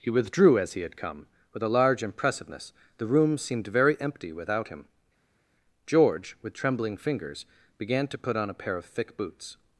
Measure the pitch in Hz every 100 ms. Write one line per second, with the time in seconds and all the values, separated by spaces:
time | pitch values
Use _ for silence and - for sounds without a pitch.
0 | 120 117 113 - 185 113 90 98 82 -
1 | 85 73 - _ _ 107 110 120 131 123
2 | 110 - 139 - - 71 - _ _ _
3 | 110 147 156 147 - 120 104 113 139 151
4 | 143 - 87 80 85 107 110 76 - _
5 | _ _ _ _ _ _ _ _ - 156
6 | 135 82 - - 110 - 135 127 110 98
7 | 147 127 73 73 - _ _ _ 104 127
8 | 143 - 127 110 101 92 - 90 - -
9 | 113 - 92 _ - - _